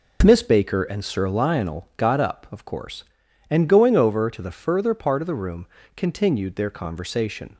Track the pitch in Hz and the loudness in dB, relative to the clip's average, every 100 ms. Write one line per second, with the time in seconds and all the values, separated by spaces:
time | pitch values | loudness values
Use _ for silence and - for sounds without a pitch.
0 | _ _ 190 233 - 110 98 98 90 101 | _ _ 6 6 6 2 2 -4 -4 -8
1 | - - 95 101 143 160 92 76 - - | -6 -4 -2 0 0 0 -4 -8 -14 -2
2 | 113 139 107 - - 104 - 71 - - | 0 0 -2 -6 -16 -18 -10 -10 -10 -18
3 | _ _ _ _ _ 156 160 196 247 202 | _ _ _ _ _ 0 4 6 6 4
4 | 113 107 113 - 90 - - 180 226 226 | 2 2 -4 -6 -12 -8 -4 -2 -2 -2
5 | 147 139 170 139 92 85 90 _ _ - | -2 -2 -4 -6 -6 -8 -14 _ _ -6
6 | 180 - 202 120 95 - 104 - 82 82 | -6 0 0 0 -2 -4 -6 -4 -10 -8
7 | 90 120 110 - - | -6 -4 -4 -6 -16